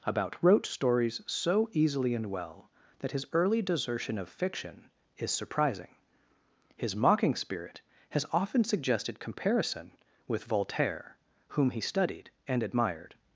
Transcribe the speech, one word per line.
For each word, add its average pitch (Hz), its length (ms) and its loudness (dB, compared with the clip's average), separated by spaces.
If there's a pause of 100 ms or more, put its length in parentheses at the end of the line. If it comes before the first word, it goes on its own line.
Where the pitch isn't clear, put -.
About 101 360 -2
wrote 196 240 6
stories 120 600 0
so 214 480 0
easily 139 420 2
and 110 160 -2
well 87 380 -8 (300)
that - 120 -4
his - 220 -4
early 196 280 2
desertion 123 560 -2
of 95 120 -4
fiction - 600 -6 (280)
is - 140 -4
surprising. 110 580 -2 (880)
His 101 200 -4
mocking 151 400 4
spirit - 460 -8 (300)
has 131 220 0
often 196 300 2
suggested 127 560 -2
comparison 101 720 -2 (360)
with 110 160 -2
Voltaire, 101 760 -2 (320)
whom 139 200 2
he 120 120 -4
studied 120 480 -2 (180)
and 123 160 0
admired. 98 520 -2 (200)